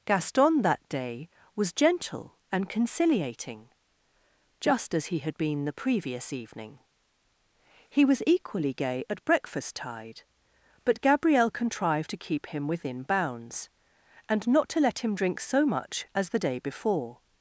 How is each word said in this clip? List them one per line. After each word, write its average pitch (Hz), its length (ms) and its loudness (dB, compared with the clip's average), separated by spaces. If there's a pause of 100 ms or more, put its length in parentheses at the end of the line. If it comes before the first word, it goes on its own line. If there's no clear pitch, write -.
Gaston 269 580 4
that 165 260 0
day 123 400 -6 (260)
was 208 180 0
gentle 311 640 0 (140)
and 190 180 -2
conciliating, 170 1000 0 (880)
just - 340 0
as 165 140 0
he 170 120 -2
had 147 180 -6
been 147 280 -2
the 147 80 -4
previous 156 600 -4
evening. 113 460 -12 (1080)
He 285 160 4
was 262 200 2
equally 185 480 0
gay 127 360 -4
at 202 160 -8
breakfast - 500 -2
tide. 113 480 -12 (600)
But 240 180 0
Gabrielle 277 500 4
contrived 165 600 -2
to - 60 -6
keep - 300 -4
him 147 220 -4
within 147 340 -4
bounds, 131 680 -4 (600)
and 214 180 0
not 277 240 4
to 330 100 0
let 269 200 2
him 220 140 0
drink 185 260 -2
so 285 260 2
much - 480 -2
as 196 140 0
the 233 100 -2
day 135 220 0
before. 135 640 -4 (200)